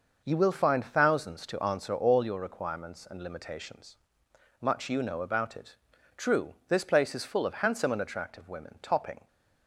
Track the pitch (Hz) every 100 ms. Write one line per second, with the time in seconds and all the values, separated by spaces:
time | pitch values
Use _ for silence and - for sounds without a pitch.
0 | _ _ - 160 190 180 160 135 120 156
1 | 151 156 - 85 - - 101 95 - 101
2 | 117 123 113 95 92 - 90 82 85 87
3 | - 92 90 85 - 78 - - - -
4 | _ _ _ _ _ _ 123 - - 131
5 | 120 85 90 113 113 - - - _ _
6 | _ - 240 180 78 - _ 185 180 156
7 | 139 127 - 202 107 - 214 226 143 110
8 | 95 - 85 - 87 85 76 - - -
9 | - - _ _ _ _